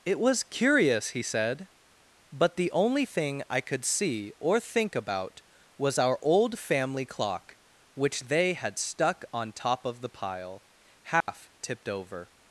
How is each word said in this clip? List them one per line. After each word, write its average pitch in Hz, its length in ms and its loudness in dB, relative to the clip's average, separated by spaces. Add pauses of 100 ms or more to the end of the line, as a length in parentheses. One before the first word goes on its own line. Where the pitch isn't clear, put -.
"It 143 160 0
was 240 240 2
curious," 202 680 4
he 120 120 -4
said, 120 480 -2 (640)
"but 156 240 2
the 180 160 0
only 247 340 2
thing 143 460 -4
I 127 100 0
could 127 240 -4
see 110 540 -2
or 190 200 2
think 226 360 -2
about 98 480 -4 (340)
was 139 220 0
our 127 240 4
old 208 340 4
family 135 480 -2
clock - 520 -4 (360)
which 139 280 0
they 165 340 2
had 107 240 -4
stuck - 520 -2
on 113 220 -4
top - 320 -2
of 120 160 -4
the 123 80 -8
pile, 92 560 -8 (380)
half - 480 -2 (100)
tipped - 260 -6
over. 95 440 -6 (180)